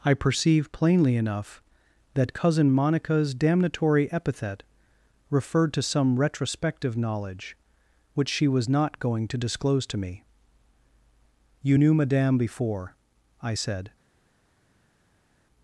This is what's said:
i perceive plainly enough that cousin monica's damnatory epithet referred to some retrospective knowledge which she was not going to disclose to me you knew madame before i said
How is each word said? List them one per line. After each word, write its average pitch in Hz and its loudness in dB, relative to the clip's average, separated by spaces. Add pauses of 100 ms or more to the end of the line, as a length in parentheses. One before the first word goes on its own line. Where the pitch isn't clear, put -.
i 143 4
perceive 143 2
plainly 160 2
enough 107 -4 (520)
that 127 0
cousin 156 2
monica's 151 0
damnatory 156 2
epithet 117 -6 (680)
referred 151 0
to 139 -2
some 131 2
retrospective 139 -4
knowledge 104 -6 (580)
which 143 -2
she - 0
was 131 2
not 143 0
going 113 -2
to 131 -6
disclose 131 -2
to 110 -8
me 92 -8 (1400)
you 139 4
knew 151 6
madame 135 2
before 110 -4 (480)
i 117 -4
said 98 -6 (1700)